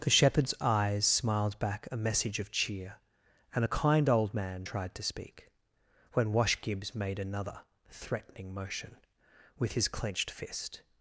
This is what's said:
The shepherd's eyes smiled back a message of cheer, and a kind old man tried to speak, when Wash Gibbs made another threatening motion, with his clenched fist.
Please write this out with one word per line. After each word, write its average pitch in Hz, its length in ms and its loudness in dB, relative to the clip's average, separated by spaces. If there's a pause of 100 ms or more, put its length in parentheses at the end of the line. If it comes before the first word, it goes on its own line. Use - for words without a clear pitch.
The - 80 0
shepherd's 139 500 6
eyes 104 460 2
smiled 104 540 2
back 104 320 -2
a - 40 -4
message 110 440 0
of 101 120 -6
cheer, 95 440 -4 (580)
and 117 100 2
a 117 40 4
kind 151 420 4
old 110 260 4
man 95 300 -4
tried 95 360 -6
to 104 60 -10
speak, - 480 -10 (640)
when 107 220 2
Wash 117 260 2
Gibbs 98 340 -4
made 98 240 -2
another 98 440 -4 (260)
threatening - 640 -8
motion, - 460 -8 (600)
with 117 140 -2
his - 160 0
clenched - 420 -4
fist. - 520 -12 (180)